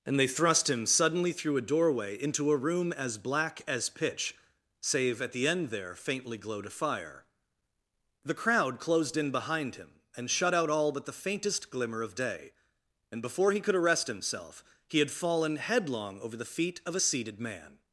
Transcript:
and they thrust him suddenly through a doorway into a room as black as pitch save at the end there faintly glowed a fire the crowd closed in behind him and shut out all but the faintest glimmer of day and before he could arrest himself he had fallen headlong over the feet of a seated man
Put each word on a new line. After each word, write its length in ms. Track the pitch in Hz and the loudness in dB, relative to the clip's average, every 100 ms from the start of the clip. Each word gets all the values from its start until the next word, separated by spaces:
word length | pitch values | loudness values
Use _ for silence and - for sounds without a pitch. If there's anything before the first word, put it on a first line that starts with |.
and 140 | - 139 | 0 2
they 80 | 131 | 2
thrust 420 | 143 165 160 - | 4 4 6 4
him 160 | 123 | 0
suddenly 460 | 107 - 160 170 175 | 2 4 4 4 0
through 260 | - 156 139 | 0 0 0
a 100 | 110 | 2
doorway 540 | 151 165 123 101 101 | 4 4 2 -2 -4
into 300 | 143 147 147 | -2 0 2
a 60 | 147 | 2
room 340 | 143 175 175 | 2 0 -2
as 260 | 151 131 110 | -2 -4 -4
black 420 | 120 143 160 - - | -2 0 0 -4 -4
as 220 | 127 - | -2 -4
pitch 460 | - 156 - - - _ _ _ _ | -2 -2 -2 -6 -8 _ _ _ _
save 400 | - 135 127 110 | -2 2 0 0
at 100 | 123 | -4
the 160 | 123 139 | 0 0
end 220 | 180 143 | 0 -2
there 240 | 107 92 | -4 -8
faintly 440 | 90 - 131 120 113 | -8 -4 -4 -4 -8
glowed 280 | 104 104 | -6 -6
a 60 | 101 | -8
fire 540 | - 156 113 80 69 _ _ _ _ _ _ _ _ _ _ | -4 -4 -4 -8 -14 _ _ _ _ _ _ _ _ _ _
the 100 | 135 | -6
crowd 460 | 156 226 233 139 123 | -2 2 2 2 -2
closed 380 | - 165 143 147 | 2 2 2 0
in 140 | 143 | 0
behind 440 | 131 113 160 135 | -2 -2 -2 -4
him 160 | - 78 _ _ - | -8 -18 _ _ -10
and 120 | 123 | -4
shut 240 | - 180 | 0 2
out 160 | 175 160 | 2 4
all 220 | 151 151 | 4 2
but 140 | 139 | 0
the 80 | - | -8
faintest 560 | - 190 202 208 - - | -8 -4 -2 -2 -2 -4
glimmer 320 | 127 117 113 | -2 -2 -2
of 140 | 113 | -6
day 360 | 92 123 87 69 _ _ _ _ _ _ | -2 -2 -4 -10 _ _ _ _ _ _
and 100 | 117 | -6
before 300 | 120 - 196 | -4 4 4
he 100 | 202 | 4
could 140 | 202 | 2
arrest 320 | 185 170 160 - | 4 4 4 0
himself 560 | 101 - 113 80 - - _ _ | -4 -4 -6 -10 -18 -20 _ _
he 120 | 151 | 2
had 120 | 143 | 2
fallen 460 | - 175 165 156 151 | 0 0 2 2 -2
headlong 640 | - 233 156 117 104 98 | 2 2 2 -2 -4 -8
over 140 | 117 | -8
the 100 | 113 | -8
feet 360 | 117 - 175 175 | -6 -2 -2 -2
of 100 | - | -6
a 60 | 180 | -2
seated 420 | - 135 113 104 | 0 0 -4 -8
man 380 | 117 92 76 69 _ | -8 -8 -14 -20 _